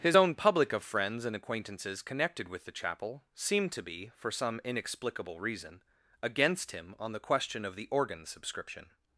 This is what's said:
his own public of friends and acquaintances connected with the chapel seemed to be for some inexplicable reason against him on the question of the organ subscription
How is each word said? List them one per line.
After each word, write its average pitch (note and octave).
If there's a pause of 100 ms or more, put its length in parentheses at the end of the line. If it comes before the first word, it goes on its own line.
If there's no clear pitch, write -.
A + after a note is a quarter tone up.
his F3
own F#3
public E3+
of G#2+
friends A2
and A2
acquaintances G2+
connected C#3
with F2+
the F2+
chapel G#2 (100)
seemed G3+
to G#2+
be F2
for -
some A2+
inexplicable A2
reason F#2+ (400)
against C#3+
him F2
on A2
the G#2+
question B2+
of F#2
the G#2+
organ G2+
subscription - (260)